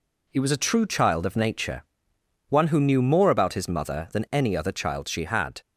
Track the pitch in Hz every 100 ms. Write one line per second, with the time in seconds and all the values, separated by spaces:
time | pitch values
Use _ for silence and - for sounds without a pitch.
0 | _ _ _ 139 135 143 - 233 220 -
1 | 113 82 95 113 110 - - 62 _ _
2 | _ _ _ _ _ 143 160 160 143 135
3 | 127 165 196 113 92 101 90 85 73 71
4 | 82 107 110 143 123 87 80 - 85 71
5 | 71 - 80 113 71 - _